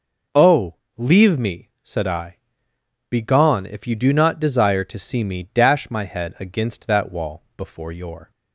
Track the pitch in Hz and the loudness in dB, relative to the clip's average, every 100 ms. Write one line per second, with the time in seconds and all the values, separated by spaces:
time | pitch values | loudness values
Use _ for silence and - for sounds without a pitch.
0 | _ _ _ 143 175 156 90 _ _ - | _ _ _ 4 6 6 0 _ _ -8
1 | 120 190 220 147 110 87 - _ - 120 | 2 6 6 4 -2 -6 -16 _ -8 -4
2 | 98 85 85 _ _ _ _ _ _ _ | -2 -4 -8 _ _ _ _ _ _ _
3 | _ 120 110 135 156 107 95 104 - 110 | _ -6 2 2 4 0 -4 -12 -8 -2
4 | 127 143 160 160 151 123 101 98 95 98 | 0 2 0 0 -2 2 2 0 -4 -10
5 | - 127 104 92 90 - 123 147 - 113 | -6 -4 -4 -6 -4 2 2 2 -4 -8
6 | 101 92 85 - 95 110 113 - - 104 | -6 -6 -8 -8 -8 -4 -6 -6 -2 -2
7 | - 87 78 78 _ - 95 - 82 85 | 0 -8 -8 -10 _ -14 -14 -10 -10 -10
8 | 87 82 82 _ _ | -10 -12 -18 _ _